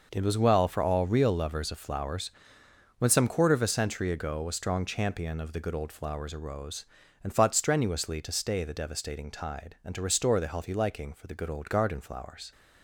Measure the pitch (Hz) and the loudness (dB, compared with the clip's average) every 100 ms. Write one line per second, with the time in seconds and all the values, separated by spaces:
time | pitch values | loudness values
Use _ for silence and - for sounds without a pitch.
0 | _ 101 98 104 113 101 90 - 80 92 | _ 0 0 4 6 6 6 2 2 2
1 | 90 120 131 87 78 78 78 78 - 71 | 4 4 4 2 0 -2 -6 -8 -6 -4
2 | 71 90 - - - - - - _ _ | -4 -6 -8 -14 -20 -20 -20 -20 _ _
3 | 120 - 123 - 170 139 113 - 107 - | 4 6 4 4 4 6 2 2 0 0
4 | 92 82 80 76 80 - 98 92 90 - | -2 0 -2 -2 -4 -4 0 0 0 0
5 | 104 - 82 80 78 82 82 80 76 - | -2 -2 -4 -4 -4 -6 -4 -4 -6 -6
6 | 76 76 76 80 76 69 71 - - - | -6 -6 -6 -8 -8 -8 -8 -12 -14 -20
7 | - _ 98 - 110 - - 151 110 82 | -20 _ -2 4 6 6 2 2 2 0
8 | - 80 - - - 101 78 78 78 76 | -2 -6 -4 -4 -2 -2 -2 -4 -6 -6
9 | - 73 73 - 82 71 - - - 90 | -6 -8 -8 -8 -8 -8 -12 -14 -10 -6
10 | 92 - 131 104 80 85 82 98 107 - | -2 0 2 2 0 -6 -4 -2 -2 -2
11 | 71 73 - 78 80 76 76 104 110 71 | -10 -12 -14 -8 -6 -6 -2 0 0 -2
12 | - 62 - - - _ _ _ | -8 -12 -12 -16 -18 _ _ _